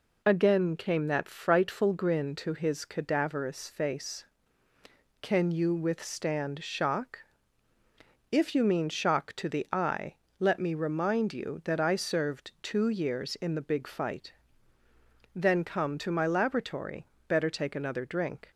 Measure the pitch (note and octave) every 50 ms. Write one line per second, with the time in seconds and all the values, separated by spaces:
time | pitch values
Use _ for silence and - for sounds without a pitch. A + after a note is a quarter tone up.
0 | _ _ _ _ _ G#3 G3+ F3+ G3+ G3+ G3+ F#3+ F#3 E3+ D#3+ - - - E3+ D#3+
1 | D3+ D3+ D3 C#3 - - - - - - E3+ F3 F#3+ F#3 - - A3 G3+ F#3+ E3+
2 | F#3 F3 E3+ D#3 C#3+ C#3 C#3+ - - E3+ D#3 - E3 D#3 D3 - - _ - E3
3 | D3+ - D#3 C#3+ C#3+ D3 D3+ C#3+ C#3 C3 D3 - - - - - D#3 D3 C3+ C#3+
4 | - - - - - _ _ _ _ _ _ _ _ _ _ _ _ - _ _
5 | _ _ _ _ - - G#3 F3+ F3 F3 E3 E3 E3+ E3+ E3+ E3+ D#3+ E3 E3 -
6 | - - - - - D#3+ D3+ D3+ C#3+ C#3 C#3 D3 - - - - E3 C#3 C#3 F#3+
7 | B3+ _ - - - _ _ _ _ _ _ _ _ _ _ _ _ _ _ _
8 | - _ _ _ _ _ - C#4+ D#4 - - C4+ A#3 G#3 F3+ E3+ D#3+ D#3 - -
9 | - F#3 D#3 C#3+ - - - - - D#3 - D3 - _ - F#3 F3+ D3+ - -
10 | - - - _ _ _ _ _ F#3 G3 F3+ - F3+ E3+ D#3+ D3+ D#3+ D#3 D#3 D#3
11 | E3+ G3 A3 A#3 A3 G3 D3 B2 - - C#3+ D#3+ _ - D#3+ D#3 D#3 E3 F#3 F#3+
12 | - - - E3+ D3 D3 C#3 - _ - _ _ - - - G#3 G#3+ A3+ A3 F#3+
13 | D#3+ C3+ B2 B2+ C3 A2+ - - F3+ E3+ D#3+ D#3 C#3+ - D3+ C#3+ C3 - - -
14 | C#3+ A#2 F#2 - - - _ _ _ _ _ _ _ _ _ _ _ _ _ _
15 | _ _ _ _ - _ _ F3+ E3+ G3 F3+ F3 E3 - - F#3+ D#3 C#3+ D3 D3+
16 | - F#3 E3+ E3 D#3+ E3 E3+ F3+ G#3+ C4 - B3 - - - C#3 - - - -
17 | - _ _ _ _ _ E3 D#3+ D#3 D#3+ - - D3+ C#3+ - D3 C#3+ C3+ B2+ B2
18 | B2+ - - F3 F3 D3 - - - - _